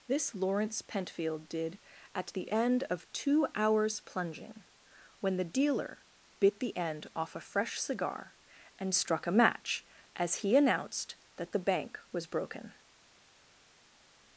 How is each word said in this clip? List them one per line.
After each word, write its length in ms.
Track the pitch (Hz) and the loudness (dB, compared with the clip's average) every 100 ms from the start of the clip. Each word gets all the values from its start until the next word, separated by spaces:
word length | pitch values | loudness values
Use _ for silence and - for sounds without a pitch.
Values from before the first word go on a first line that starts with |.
| - | 0
This 260 | - - | 0 0
Lawrence 480 | 190 185 196 214 214 | 0 0 2 0 -4
Pentfield 640 | - 202 180 - 160 156 160 | -4 -4 -4 -4 -2 -4 -6
did 320 | 165 165 190 - - - | -4 -4 -6 -18 -20 -8
at 120 | - - | -6 -4
the 240 | 190 - | -6 0
end 320 | 220 240 247 | 2 4 2
of 260 | - 175 - | 0 -4 -4
two 340 | - 285 302 - | -4 2 4 2
hours' 460 | - 214 214 220 - | 2 2 4 2 -2
plunging, 640 | - - 175 156 - 214 - - - - - - | -6 -6 -6 -6 -14 -16 -20 -20 -20 -20 -20 -4
when 180 | 196 185 | -2 0
the 60 | |
dealer 640 | 170 254 294 262 - - - - _ - | 0 2 2 2 -4 -10 -20 -20 _ 4
bit 200 | 202 - | 4 4
the 160 | 247 | -4
end 320 | 185 170 156 147 | -2 -4 -4 -6
off 200 | 160 160 | -4 -4
a 60 | 170 | -6
fresh 380 | - 196 226 - | -4 -2 -2 -4
cigar 560 | - 240 160 - - - - - - - | -4 -2 -2 -4 -12 -20 -20 -20 -20 -6
and 160 | 190 | 0
struck 320 | 180 - 165 - | 0 2 0 4
a 40 | |
match 540 | 196 220 - - - - - - | 6 6 4 -6 -6 -8 -20 -18
as 220 | - 175 - | -4 0 0
he 200 | 196 254 | 4 6
announced 600 | 277 165 151 - - - - - | 6 2 -2 -6 -6 -12 -18 -10
that 160 | 170 | -4
the 80 | 190 | -2
bank 400 | 180 175 - - - | 0 -2 -4 -12 -8
was 140 | 175 165 | -8 -4
broken. 480 | 160 160 - - - - - - - - - - - - - - _ - - - | -6 -6 -10 -14 -18 -20 -20 -20 -20 -20 -20 -20 -20 -20 -20 -20 _ -20 -20 -20